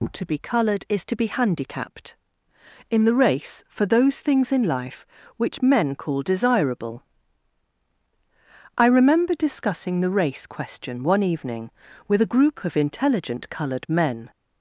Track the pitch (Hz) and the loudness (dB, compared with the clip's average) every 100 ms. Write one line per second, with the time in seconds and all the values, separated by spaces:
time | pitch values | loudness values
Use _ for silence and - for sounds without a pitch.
0 | 120 - 180 151 - 233 220 202 - 202 | -6 -6 -6 -6 -2 0 0 -2 -2 -4
1 | - - 226 - 233 175 131 - - - | -2 -2 -2 0 -2 -2 -4 -8 -10 -14
2 | - _ _ _ _ _ - - _ 226 | -20 _ _ _ _ _ -20 -20 _ 2
3 | 220 240 233 139 - - _ - 196 226 | 2 4 2 2 -4 -10 _ -4 2 4
4 | 269 - - 269 247 269 208 127 127 - | 2 0 0 0 2 0 0 -2 -6 -14
5 | - - - - 233 - 254 262 147 139 | -20 -20 -20 -6 -6 0 2 2 2 -4
6 | - 139 135 185 247 240 139 123 117 117 | -4 -4 -2 0 2 2 0 -2 -8 -10
7 | _ _ _ _ _ _ _ _ _ _ | _ _ _ _ _ _ _ _ _ _
8 | _ _ _ _ _ - - - 240 254 | _ _ _ _ _ -20 -10 4 6 8
9 | 262 330 349 339 302 - 214 180 - 180 | 6 4 2 0 -2 -2 -4 -4 -2 0
10 | 185 196 156 - - - 135 - - 123 | 0 0 0 -4 -10 -8 -8 -8 -8 -4
11 | 139 202 190 165 131 117 113 _ - - | 0 0 0 -2 -4 -8 -10 _ -20 -20
12 | - 202 214 247 294 - 175 156 147 - | -2 2 2 4 2 0 -4 0 -2 0
13 | 285 226 - 117 - - 147 127 - 165 | 0 0 -2 -8 -8 -6 -4 -4 -2 0
14 | 156 117 120 _ _ _ | 0 -2 -12 _ _ _